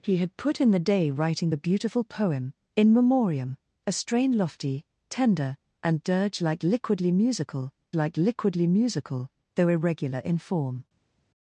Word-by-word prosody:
He 195 -4 +1
had 180 -1 -2
put 295 +3 -2
in 255 -6 +6
the 190 - +4
day 175 -4 +2
writing 160 +4 -1
the 160 - 0
beautiful 200 +9 -1
poem, 150 - -3 0.2
"In 215 +1 +7
Memoriam," 220 - +3 0.3
a 205 - -2
strain 235 +6 +1
lofty, 145 -5 -3 0.3
tender, 180 - +1 0.3
and 160 -2 0
dirge 190 +2 0
like 160 0 -1
liquidly 185 0 +1
musical 175 - 0 0.2
like 155 -1 -1
liquidly 180 -1 +1
musical, 155 - 0 0.3
though 175 -1 +4
irregular 160 -6 -1
in 170 +5 -1
form. 135 -8 -4
175 Hz, 145 wpm, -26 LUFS, 150-215 Hz, 0.3 s, In